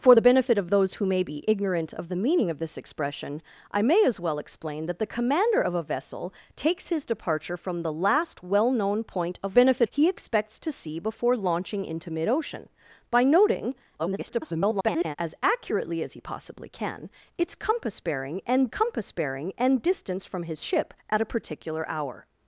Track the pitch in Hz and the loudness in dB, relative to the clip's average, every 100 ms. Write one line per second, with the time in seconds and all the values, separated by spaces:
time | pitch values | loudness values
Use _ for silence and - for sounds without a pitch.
0 | 254 240 214 262 254 208 175 202 190 - | 10 10 8 6 4 0 4 2 2 0
1 | 190 185 185 147 208 208 202 175 160 - | 0 0 0 -2 -2 0 0 -2 -2 -6
2 | 170 175 233 349 185 143 160 - - - | -6 -2 0 2 0 -2 -6 -6 -10 -4
3 | 143 - 143 147 - - - 208 226 392 | -6 -4 -8 -10 -12 -20 -6 0 4 4
4 | 359 202 170 147 - - 156 151 160 170 | 4 2 -2 -4 -6 -8 -6 -4 -6 -4
5 | 214 - 240 302 453 403 175 175 151 135 | -4 -2 0 2 2 2 2 -2 -2 -6
6 | - 107 175 - - - 302 359 - 320 | -4 -8 -8 -10 -20 -4 -2 -2 -4 -4
7 | - 214 - 156 - 175 196 175 165 156 | -2 -6 -2 -4 -4 -8 -6 -4 -4 0
8 | 190 262 339 - 180 202 233 254 196 208 | 2 2 0 -8 0 2 2 2 0 -2
9 | 226 185 170 - 196 202 254 254 233 - | -4 -4 -4 -4 2 4 4 4 0 2
10 | 320 381 - 214 214 - 330 - 156 160 | 2 2 -2 -2 -2 -6 -6 -4 -6 -6
11 | 196 - 240 247 190 170 160 196 - 165 | -6 -2 0 2 2 0 -2 -6 -4 -6
12 | - 160 165 294 - 113 - _ - - | -4 -2 0 0 -2 -12 -16 _ -20 -20
13 | _ 240 262 320 403 190 226 - _ - | _ 2 6 6 6 2 -2 -8 _ -6
14 | 196 185 - 226 208 160 202 202 214 302 | -4 -4 -4 -4 -2 0 0 0 0 0
15 | 165 147 165 - 285 494 - 208 165 165 | -2 -2 -6 -2 -2 -2 -2 -2 0 -4
16 | 139 - - - - - - - 202 95 | -4 -6 -8 -8 -8 -10 -14 -6 -6 -6
17 | 185 - _ - 349 - - 466 226 - | -14 -18 _ -4 -4 -2 -2 0 -2 -4
18 | 170 139 135 175 - 254 247 - 466 254 | -4 -4 -4 -8 0 2 2 0 -2 -2
19 | - - 143 135 165 - 254 269 339 381 | -6 -4 -4 -4 -6 0 2 2 2 -2
20 | - 185 - 180 165 156 - - - - | -2 -6 -4 -8 -6 -6 0 0 -2 -12
21 | - 214 220 226 - 151 - 156 - 156 | -4 -2 0 -4 -4 -8 -6 -6 -4 -4
22 | 143 104 - _ | -6 -8 -18 _